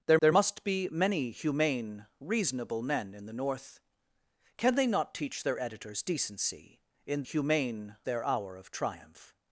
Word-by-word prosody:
There 160 0 +9
there 155 0 +8
must 205 +3 +4
be 190 -2 0
many 165 -6 +1
humane, 125 -7 0
reasonable 135 - -1
men 120 -7 -2
in 105 0 -13
the 110 - -11
North; 135 +2 -4 0.8
can 250 +1 +4
they 275 -1 +5
not 215 -5 +1
teach 145 -4 -4
their - - 0
editors 110 -4 -5
decency 140 - -2 0.3
in 145 -1 -2
humane 130 -8 0
their 120 -2 -2
hour 95 -4 -1
of 95 - -17
triumph? - - -7
135 Hz, 150 wpm, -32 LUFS, 110-165 Hz, 0.8 s, There